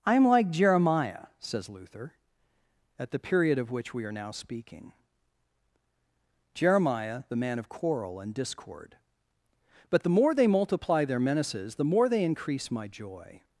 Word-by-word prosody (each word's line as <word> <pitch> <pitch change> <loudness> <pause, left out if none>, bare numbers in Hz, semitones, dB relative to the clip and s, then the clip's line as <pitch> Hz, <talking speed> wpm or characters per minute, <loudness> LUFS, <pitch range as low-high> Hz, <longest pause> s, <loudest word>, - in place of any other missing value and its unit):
"I 225 - +4
am 265 0 +7
like 240 -5 +5
Jeremiah," 165 - +2
says - - -7
Luther, 95 -4 -16 0.8
at - - -10
the - - -4
period 165 -7 +2
of 120 -2 -5
which 125 -1 -7
we 120 -2 -6
are 105 - -8
now 105 0 -9
speaking; 115 +1 -13 1.6
"Jeremiah, 135 - +1
the 120 - -7
man 120 0 -3
of 115 - -12
quarrel 150 - -5
and 105 +3 -10
discord; 130 +1 -10 0.9
but 175 -1 +3
the 175 - 0
more 235 - +5
they 260 -6 +5
multiply 190 -6 +1
their 130 -3 -3
menaces 135 -6 -2
the 150 - -3
more 215 - +3
they 230 -5 +1
increase 150 -5 -4
my 110 -3 -6
joy. 95 -4 -16
145 Hz, 155 wpm, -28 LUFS, 115-180 Hz, 1.6 s, am